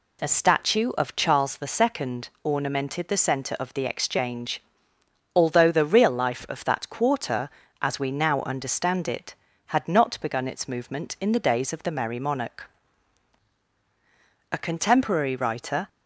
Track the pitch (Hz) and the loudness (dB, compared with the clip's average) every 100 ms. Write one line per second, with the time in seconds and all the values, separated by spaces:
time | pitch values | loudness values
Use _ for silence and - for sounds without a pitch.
0 | _ _ 143 - - 165 - 214 240 - | _ _ -2 2 4 4 2 0 0 -2
1 | - - - 143 139 - 143 - 226 - | -2 0 4 4 2 -4 -8 0 0 2
2 | 131 123 123 _ 156 143 143 139 139 - | -6 -6 -10 _ -2 -2 0 -2 -4 -6
3 | 175 202 - 139 131 135 127 - 131 - | -2 0 2 0 -2 -6 -6 -4 -4 -4
4 | - 139 123 120 120 - _ _ _ _ | -2 -2 -2 -4 -8 -10 _ _ _ _
5 | _ _ _ 180 165 165 165 160 151 214 | _ _ _ 4 6 6 6 4 4 6
6 | 208 123 127 123 - - - - - - | 6 2 -2 -2 -10 -6 -2 -2 -4 -2
7 | 240 277 - 113 139 - _ _ 139 - | 0 0 -2 -4 -4 -12 _ _ -4 -2
8 | 135 139 156 135 - 131 127 - 175 185 | -4 0 0 0 -2 -6 -4 -2 0 0
9 | 151 - - - _ _ _ 156 - 185 | -2 -6 -10 -20 _ _ _ -4 2 2
10 | - - 151 131 127 - - 123 123 143 | 2 -2 -4 -4 -4 -8 -6 -8 -6 -8
11 | - - 202 233 135 120 135 - 175 151 | -8 -6 -2 0 2 0 -2 -4 -6 -4
12 | 113 120 143 139 117 - - _ _ _ | -4 -4 -4 -4 -6 -10 -20 _ _ _
13 | _ _ _ _ _ _ _ _ _ _ | _ _ _ _ _ _ _ _ _ _
14 | _ _ _ _ _ - - 165 202 254 | _ _ _ _ _ -8 -6 -4 4 4
15 | 254 175 139 127 123 113 - 147 196 _ | 4 0 0 0 -2 -4 -4 -4 -6 _